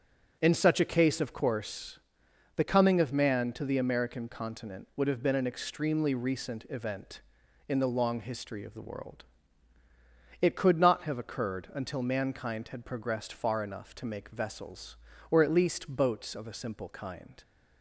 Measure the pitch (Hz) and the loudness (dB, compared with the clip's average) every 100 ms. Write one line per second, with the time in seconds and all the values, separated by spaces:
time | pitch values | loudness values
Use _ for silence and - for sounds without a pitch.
0 | _ _ _ _ 165 165 185 - 165 165 | _ _ _ _ 4 6 4 4 2 6
1 | 160 - 135 - 135 107 - - - - | 4 4 -4 0 0 0 -6 -12 -14 -18
2 | _ _ _ _ _ - 151 196 190 180 | _ _ _ _ _ -2 4 6 8 6
3 | 143 139 143 127 123 120 139 135 127 123 | 4 4 4 4 0 -4 0 2 2 0
4 | 120 123 117 - 113 113 107 95 107 - | -2 -4 -10 -8 -8 -8 -10 -12 -12 -2
5 | 139 123 139 135 127 - - - 151 156 | 0 2 0 0 -2 -4 -12 -4 0 2
6 | 151 127 127 127 - 113 - 123 110 98 | 2 0 -2 -4 -6 -8 -8 -6 -4 -6
7 | - - _ _ _ _ - 135 131 123 | -10 -20 _ _ _ _ -2 0 2 2
8 | 120 120 104 117 - 104 104 113 104 - | 0 0 -6 -10 -8 -10 -10 -12 -10 -10
9 | - - - _ _ _ _ _ _ _ | -12 -16 -20 _ _ _ _ _ _ _
10 | _ _ _ - 175 - 190 165 180 175 | _ _ _ 0 0 4 4 6 6 4
11 | 156 123 - - 107 92 - - 131 139 | -2 -6 -6 -4 -4 -4 -8 -8 -6 -4
12 | 123 131 135 131 120 110 113 127 - 123 | 0 0 -2 -4 -6 -6 -8 -12 -8 -8
13 | 117 110 - - 117 110 104 98 - - | -4 -6 -8 -4 -2 -2 -4 -8 -14 -10
14 | 120 104 - 113 107 - 85 92 - - | -8 -8 -10 -6 -6 -6 -12 -12 -16 -20
15 | - - - 165 147 170 175 - - 131 | -20 -20 2 4 6 4 2 -2 -8 0
16 | 135 107 - - 110 - 120 107 92 - | 0 0 -8 -12 -12 -10 -10 -8 -12 -10
17 | 98 87 - - _ _ _ _ | -12 -12 -16 -20 _ _ _ _